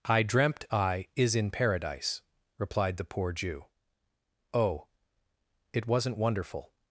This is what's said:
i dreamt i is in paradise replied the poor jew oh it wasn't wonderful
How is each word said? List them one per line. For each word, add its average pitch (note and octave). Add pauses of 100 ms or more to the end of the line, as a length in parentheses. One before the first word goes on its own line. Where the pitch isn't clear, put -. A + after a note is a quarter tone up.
i A2+
dreamt C3
i F#2+
is A#2+
in G#2
paradise F2+ (340)
replied F#2+
the F#2+
poor F#2
jew E2+ (880)
oh G2+ (880)
it A#2
wasn't A#2
wonderful G#2 (160)